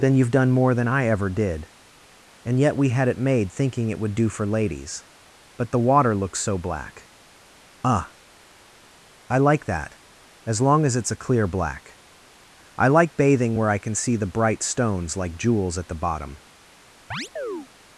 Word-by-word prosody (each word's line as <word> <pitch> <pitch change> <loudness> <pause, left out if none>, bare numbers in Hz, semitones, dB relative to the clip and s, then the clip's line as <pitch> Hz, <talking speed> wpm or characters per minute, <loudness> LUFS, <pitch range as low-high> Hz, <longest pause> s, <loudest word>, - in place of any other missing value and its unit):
"Then 135 0 +4
you've 130 -2 +3
done 130 -2 +4
more 130 0 +4
than 120 -1 0
I 130 +1 +2
ever 105 -3 0
did; 90 -5 -3 0.7
and 125 +3 0
yet 150 +1 +4
we 140 0 +2
had 130 +1 +1
it 120 -3 -1
made 125 -7 +1
thinking 125 -2 -2
it 105 - -6
would 105 -1 -4
do 115 0 +1
for 105 0 -5
ladies. 100 -11 -4 0.5
But 120 -2 -5
the 125 - +1
water 125 -1 +4
looks 95 -3 -3
so 105 -4 -1
black." 85 -6 -9 0.7
"Ah! - - 0 1.2
I 125 - +2
like 145 +2 +4
that, 85 -9 -6 0.5
as 115 -2 -2
long 145 +3 +4
as 125 - +1
it's 115 -4 -1
a 110 - -6
clear 120 -5 +1
black." 85 -7 -6 0.8
"I 125 - +5
like 160 +2 +5
bathing 125 -6 +3
where 110 -1 +2
I 105 - +2
can 110 +3 -7
see 120 +3 0
the 110 -1 -3
bright 110 +3 0
stones 100 - -1
like 90 -3 -6
jewels 95 -3 0
at 90 - -8
the 85 -3 -9
bottom. 70 -4 -6
115 Hz, 175 wpm, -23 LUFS, 95-130 Hz, 1.2 s, I